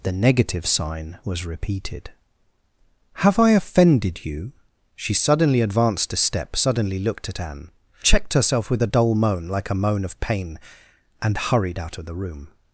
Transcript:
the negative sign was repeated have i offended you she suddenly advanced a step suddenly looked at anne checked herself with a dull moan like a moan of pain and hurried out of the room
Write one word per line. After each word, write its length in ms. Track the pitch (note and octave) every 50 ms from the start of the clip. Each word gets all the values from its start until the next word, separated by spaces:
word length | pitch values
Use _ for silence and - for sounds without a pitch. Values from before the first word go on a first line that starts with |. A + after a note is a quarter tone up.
| -
the 80 | F#2+
negative 540 | F2+ F#2+ G2+ C3 C3 B2 A2 - - F2 D#2+
sign 540 | - - - E2 D#2 D#2+ D#2+ D#2 D#2+ E2+ - _
was 200 | G2+ F2+ E2+ F2+
repeated 680 | E2+ D#2+ - - - G2 F#2+ - - - - - - - _ _ _ _ _ _ _ _ _ _ _ _ _ _ _ _ _ _ _ _
have 240 | - - G3 F#3+ -
i 120 | A3+ A3+
offended 720 | A3 G3 - - - - F3+ F3 D3+ A2+ - F#2 E2+ - -
you 280 | D2+ D2 D2+ F2+ B2+ - _ _ _ _ _ _ _ _
she 180 | - - -
suddenly 480 | G2+ - - - D3+ D#3 E3 D3 C3 B2
advanced 520 | A#2 G#2+ G2 A#2 A#2 A#2 G2+ - - -
a 40 | -
step 380 | - - - - F#2 - - -
suddenly 440 | - - C3+ A#2+ A#2+ G#2+ F#2+ F#2+ F#2+
looked 300 | F#2+ A2+ G#2 - - -
at 120 | - -
anne 300 | F2+ D#2 C#2+ C#2+ C#2+ - _ _ _ _ _ _
checked 300 | - - - - - -
herself 380 | - D3 - - C3+ A#2+ G#2+ -
with 100 | C3 A2
a 40 | A#2
dull 300 | G#2 - B2 A#2 A#2 A2+
moan 320 | G#2+ A2 A2 G2 F2 E2
like 220 | F2 F#2+ G2 F#2+ -
a 60 | G2+
moan 300 | F#2+ G2+ G#2 G#2 G2+ F#2+
of 140 | F2 - _
pain 400 | - - A2+ G2 F#2 E2+ D#2+ - - - - - - _ _ _ _ _ _ _
and 160 | - G#2+ G#2
hurried 420 | - - - C3 A#2 G2 F2+ F2 -
out 180 | E2 E2 -
of 80 | - D#2+
the 100 | E2+ E2
room 340 | F2+ G2 F2+ D#2+ C#2+ C#2+ C#2+ _ _ _ _